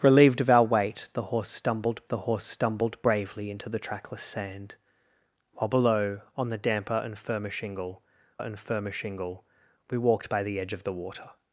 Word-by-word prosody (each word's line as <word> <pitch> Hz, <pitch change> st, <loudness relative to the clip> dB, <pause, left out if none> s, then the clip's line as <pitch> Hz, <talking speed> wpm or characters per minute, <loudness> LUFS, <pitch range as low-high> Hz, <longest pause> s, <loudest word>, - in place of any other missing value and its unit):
Relieved 135 Hz, -1 st, +9 dB
of -, -, 0 dB
our 120 Hz, -1 st, +10 dB
weight, 110 Hz, -3 st, +1 dB
the -, -, -2 dB
horse -, -, -2 dB
stumbled 115 Hz, 0 st, -1 dB
the 115 Hz, -3 st, -2 dB
horse 110 Hz, +2 st, -2 dB
stumbled 115 Hz, -1 st, -1 dB
bravely 105 Hz, -3 st, +1 dB
into 100 Hz, -1 st, -9 dB
the -, -, -3 dB
trackless -, -, -8 dB
sand, 100 Hz, -1 st, -6 dB, 0.8 s
while 110 Hz, -, -2 dB
below 105 Hz, -5 st, +3 dB, 0.2 s
on 130 Hz, -3 st, -1 dB
the 115 Hz, -, -3 dB
damper 105 Hz, +1 st, 0 dB
and 110 Hz, -2 st, -4 dB
firmer 105 Hz, -3 st, -4 dB
shingle 95 Hz, -3 st, -7 dB, 0.3 s
and 105 Hz, -2 st, -8 dB
firmer 105 Hz, -3 st, -4 dB
shingle 95 Hz, -3 st, -6 dB, 0.5 s
we 125 Hz, -, -1 dB
walked 115 Hz, -3 st, +2 dB
by 100 Hz, -, +1 dB
the 100 Hz, -1 st, -3 dB
edge 95 Hz, +2 st, -6 dB
of 100 Hz, -2 st, -8 dB
the 100 Hz, -, -2 dB
water. 90 Hz, -1 st, -10 dB
105 Hz, 175 wpm, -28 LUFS, 100-115 Hz, 0.8 s, our